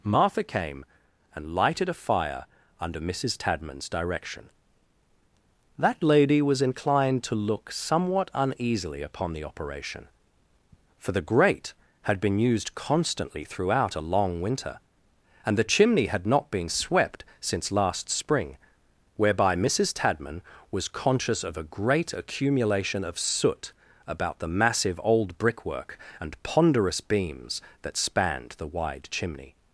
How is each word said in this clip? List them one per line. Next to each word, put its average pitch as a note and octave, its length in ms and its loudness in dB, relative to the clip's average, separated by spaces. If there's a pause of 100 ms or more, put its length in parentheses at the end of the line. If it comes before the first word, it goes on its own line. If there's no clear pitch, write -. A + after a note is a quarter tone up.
Martha E3 400 2
came D2 400 -6 (520)
and D#2 180 -8
lighted C3+ 340 2
a C#3+ 60 -4
fire D#2 520 -2 (340)
under E2 200 -6
Missus F2+ 380 -4
Tadman's D2+ 500 -4
direction. F2 640 -6 (1300)
That D3+ 260 2
lady D3 380 6
was C#3 200 2
inclined C3 640 2
to - 100 -2
look G#2 360 -2
somewhat F#3 640 0
uneasily A#2 680 -2
upon E2 300 -6
the D2+ 100 -6
operation; C#2+ 640 -10 (920)
for - 140 -4
the F#2+ 100 0
grate C3+ 520 2 (300)
had G2+ 160 2
been G2+ 200 2
used A#2 340 2
constantly G#2 720 -2
throughout G#2 500 0
a D#2+ 60 -4
long F2 400 0
winter, G2+ 380 -4 (680)
and G#2+ 100 2
the A2 80 2
chimney G3+ 440 4
had F#2 180 -4
not C3 240 2
been F2 200 -4
swept - 540 0 (160)
since - 320 -4
last G2 380 0
spring, F#2+ 480 -2 (600)
whereby G2+ 380 4
Missus G#2 380 2
Tadman D2+ 480 -2 (300)
was F#2 160 -4
conscious - 560 0
of E2+ 140 -6
a D#2+ 120 -8
great C3+ 420 -2
accumulation G#2 920 0
of F2 160 -8
soot - 520 0 (360)
about F2 320 -4
the - 80 -6
massive F#2+ 560 0
old A2 340 2
brickwork F2 600 -4 (220)
and - 200 -10
ponderous C3 600 4
beams D2 600 -4 (200)
that - 160 -6
spanned C2+ 540 -2
the - 160 -10
wide D2 440 -6
chimney. C#2 440 -6 (180)